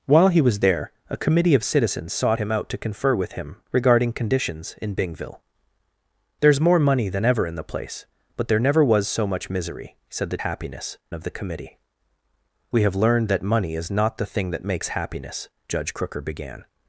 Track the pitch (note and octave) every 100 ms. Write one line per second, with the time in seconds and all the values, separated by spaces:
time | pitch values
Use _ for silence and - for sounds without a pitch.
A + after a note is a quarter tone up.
0 | - D3 F#3 E3+ C3 G#2 G#2 E2 - _
1 | _ - - E3 F3 C3+ - D3 A2 G2+
2 | E2+ - B2 A2 G#2+ A2 - - A2+ G#2
3 | C3+ A2+ F2+ - D2+ F2+ _ B2+ B2+ A#2+
4 | A#2+ - A2 B2+ - D#2+ D#2+ - G#2+ G2
5 | F2+ D#2+ C2 - _ _ _ _ _ _
6 | _ _ _ _ D3+ C3+ E3 F3 C#3+ C3
7 | G2+ G2 A2+ A#2+ E2+ E2 - - - -
8 | - _ _ - A#2+ A2 B2+ D3+ C#3 G#2+
9 | G2+ - G#2 F#2 - F#2+ E2+ C2 - _
10 | _ - F2+ F2+ F2+ D#2+ D2+ C2+ - -
11 | _ E2 F2 - G2 D#2+ C2+ _ _ _
12 | _ _ _ _ _ _ _ A#2 G#2 F#2+
13 | A2 A#2+ G#2+ G2 G2 A2 F2 D#2+ E2+ G2+
14 | A2 - G#2 A2 F#2 E2+ G2+ F2+ - -
15 | E2 D#2 C2+ - - _ - E2 D2+ -
16 | F2+ D2+ D2 D#2 C#2 A1 - _